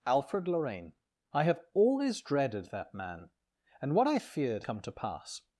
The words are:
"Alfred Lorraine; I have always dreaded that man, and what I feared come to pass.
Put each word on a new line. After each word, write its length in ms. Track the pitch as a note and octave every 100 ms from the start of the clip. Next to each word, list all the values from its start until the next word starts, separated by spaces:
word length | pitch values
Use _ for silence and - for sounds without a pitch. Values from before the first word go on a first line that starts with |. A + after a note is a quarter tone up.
| -
"Alfred 400 | C3+ C#3 G3+ F3+
Lorraine; 460 | E3+ D3 F#2+ E2 _ _ _ _
I 120 | C#3+
have 180 | D#3 E3+ -
always 460 | G3 A3+ C4+ C#4 G#3+
dreaded 500 | - C#3+ C3+ G#2 F2+
that 200 | G2+ F2
man, 380 | G2 F#2 E2+ E2+ _ _ _ _ _
and 140 | C#3
what 140 | E3 C4+
I 100 | D4
feared 460 | - - C3 G#2+
come 200 | - A2
to 100 | -
pass. 520 | - A2 D#2 - - _